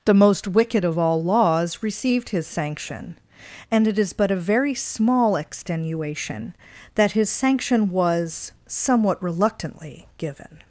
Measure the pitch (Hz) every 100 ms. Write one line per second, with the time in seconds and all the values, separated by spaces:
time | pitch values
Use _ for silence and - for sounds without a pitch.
0 | - 196 202 196 202 190 233 220 175 165
1 | 165 165 165 220 190 160 170 - 220 -
2 | 254 247 247 175 156 - 147 151 - 123
3 | - 165 _ - - - - 220 220 208
4 | 202 - 196 190 175 220 285 254 - -
5 | 220 254 226 170 156 - - 165 160 160
6 | 151 151 - 110 117 - - - - -
7 | 208 220 208 - 262 269 - 240 202 185
8 | 175 170 165 - - - - - - 247
9 | 208 - 180 170 214 - - - 156 -
10 | - - 160 135 - 156 -